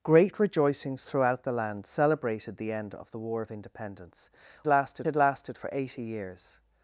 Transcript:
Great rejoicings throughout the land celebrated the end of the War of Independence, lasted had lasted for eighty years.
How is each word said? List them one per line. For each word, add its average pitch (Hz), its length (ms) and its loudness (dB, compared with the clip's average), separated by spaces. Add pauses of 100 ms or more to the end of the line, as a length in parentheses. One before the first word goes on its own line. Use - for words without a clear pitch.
Great 165 360 6
rejoicings 143 640 2
throughout 127 400 0
the 131 80 -4
land 107 340 -4
celebrated 120 720 0
the 110 140 -6
end 107 240 -6
of - 160 -16
the 117 80 -10
War 113 240 -4
of 107 80 -10
Independence, 101 800 -14 (360)
lasted 139 400 2
had 151 120 0
lasted 139 400 2
for - 160 -10
eighty 131 300 -6
years. 104 580 -10 (240)